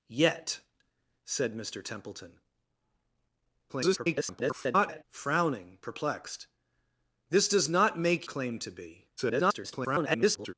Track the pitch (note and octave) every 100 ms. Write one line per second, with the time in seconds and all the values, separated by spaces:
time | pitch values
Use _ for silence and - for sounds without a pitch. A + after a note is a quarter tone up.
0 | _ A2+ D#3+ - - - _ _ _ _
1 | _ _ - - B2 A2 G#2 G#2 - G#2+
2 | G#2 G2 F2 - _ _ _ _ _ _
3 | _ _ _ _ _ _ _ C3+ C3+ F#3+
4 | F3 D#3 - - A#2+ - C3 F#3 G#3 G#3
5 | - - C#3+ D#3+ E3+ A#2 F2+ F#2+ - -
6 | D3 G2+ - - - _ _ _ _ _
7 | _ _ _ F3+ G3+ G3+ D3 F3 G#3+ E3+
8 | E3+ F3 - C#3+ B2+ A2+ G#2+ F#2+ E2+ D#2
9 | _ - B2 A#2 F3+ - G2 - B2+ C#3+
10 | C#3+ A2+ - - G#2